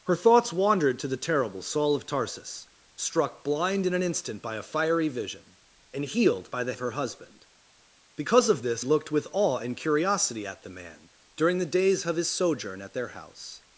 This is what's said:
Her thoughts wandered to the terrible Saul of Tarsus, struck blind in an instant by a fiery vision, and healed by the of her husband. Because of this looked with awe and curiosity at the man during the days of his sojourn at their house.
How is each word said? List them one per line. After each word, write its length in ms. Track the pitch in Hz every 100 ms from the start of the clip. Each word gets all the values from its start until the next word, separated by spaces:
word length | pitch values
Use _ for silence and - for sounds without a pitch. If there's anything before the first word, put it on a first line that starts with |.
Her 100 | -
thoughts 360 | 170 226 233 233
wandered 460 | 170 202 202 143 123
to 80 | 135
the 100 | 131
terrible 440 | - 156 113 95
Saul 320 | - 151 147
of 120 | 143 -
Tarsus, 600 | 143 110 - - - - _ _
struck 480 | - - 165 139 -
blind 420 | 143 147 180 196
in 80 | 180
an 80 | 180
instant 400 | 180 - - 107
by 140 | 117
a 80 | 110
fiery 460 | - 156 160 165 156
vision, 480 | 123 98 95 - _ _ _ _
and 120 | 135
healed 440 | 143 233 196 95 92
by 140 | 123
the 100 | 123
of 80 | 113
her 120 | 123
husband. 540 | 120 131 - - - - _ _ _ _ _ _ -
Because 320 | 147 247 208
of 140 | 151
this 220 | 120 117
looked 260 | 123 151 -
with 160 | 151 -
awe 240 | 190 202 120
and 200 | 120 120
curiosity 680 | 160 151 185 202 - 113 98
at 160 | 92
the 80 | 101
man 380 | 92 85 76 82 _ _ -
during 200 | 165 180
the 80 |
days 400 | 170 175 190 180
of 120 | 170 165
his 120 | 165
sojourn 540 | - 180 151 107 95
at 140 | 98
their 140 | 127 117
house. 520 | 95 78 - - - _